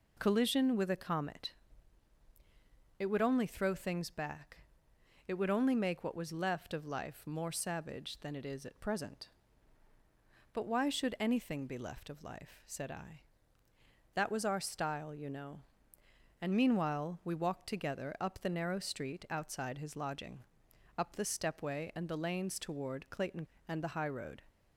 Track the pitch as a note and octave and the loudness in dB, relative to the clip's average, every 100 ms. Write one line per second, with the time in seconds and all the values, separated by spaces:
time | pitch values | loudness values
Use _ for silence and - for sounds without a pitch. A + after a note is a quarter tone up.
0 | _ - G#3 G#3 A#3+ C4+ C4 A3+ F#3+ F#3 | _ 2 4 6 6 4 4 4 2 0
1 | - E3 C#3+ - - - - - - - | 2 0 0 -8 -12 -14 -20 -20 -20 -20
2 | _ _ - - - - - - - - | _ _ -20 -20 -20 -20 -20 -20 -20 -4
3 | G3 G#3 A3+ B3+ G#3 - F#3+ F3+ F#3+ F3 | 2 4 6 6 2 2 2 2 0 -2
4 | E3 - D3 D3 - - - - _ _ | -2 -4 -4 -6 -12 -20 -20 -20 _ _
5 | _ - - F#3 F#3+ G#3 C4 B3 F#3+ E3+ | _ -16 -4 0 4 6 6 4 2 0
6 | E3 - E3 D#3+ F#3 F3 - D#3+ D3 C#3+ | -4 -4 -4 0 0 0 -2 -6 -2 -4
7 | D3 - - D#3 E3 D#3+ F#3 E3+ D3+ C3+ | -4 -8 -6 -2 -2 -2 -2 -2 -4 -8
8 | C#3+ - D3 C#3+ C#3 C3+ C3+ - G#3 G#3 | -8 -8 -8 -6 -6 -6 -8 -6 -2 -2
9 | C#3+ - - _ _ _ _ - - - | -4 -10 -18 _ _ _ _ -20 -20 -20
10 | _ _ _ - - - - A#3 C#4+ - | _ _ _ -20 -6 -4 0 2 4 2
11 | B3+ - A3 A#3+ - D3 C3 B2+ A2 C#2 | 0 2 2 2 0 -4 -4 -4 -6 -8
12 | - D3 D#3+ - - - - - C3+ - | -12 -12 -10 -10 -12 -20 -12 -8 -6 -8
13 | - D#3+ - _ _ _ _ _ - _ | -12 -16 -20 _ _ _ _ _ -20 _
14 | _ - G3+ A3 G#3+ G3 - - D#3 D3+ | _ 0 2 2 2 2 -2 0 0 0
15 | D#3 D3+ D3 C#3 C#3+ D3 - _ _ - | -4 -6 -6 -6 -8 -12 -16 _ _ -20
16 | _ - - _ F3 G3 C4 A3 D#3 D3 | _ -20 -20 _ 2 6 8 6 4 2
17 | D#3 F3 F3 E3 E3+ F#3 - G3 D3+ C3+ | -2 -4 -4 2 2 0 -6 -2 -2 -2
18 | C3+ - F#3+ - F#3+ E3+ E3+ G3 - - | -6 -2 -4 -2 -2 0 0 0 -4 -4
19 | C3+ E3 - D#3+ C#3+ - B2+ C#3 D3+ D3 | -4 -6 -4 -4 -4 -4 -4 -4 -6 -4
20 | C#3+ C#3 A#2+ B2+ - _ _ - - - | -4 -4 -8 -12 -16 _ _ -20 -10 -4
21 | F3 - G#3 - D#3+ - D3 C#3 D#3+ - | -4 -2 -2 0 -2 0 -4 -2 -4 -4
22 | E3+ D#3+ E3 F3+ F#3 - - C#3+ C3+ C3+ | -2 0 0 2 0 -2 -4 -2 -2 -4
23 | - - F#3 E3+ D#3 - - D#3+ D#3 D#3+ | -6 -2 -2 -2 -10 -12 -6 -2 -2 -2
24 | D3+ C3 D#2 - - _ _ | -2 -2 -6 -10 -18 _ _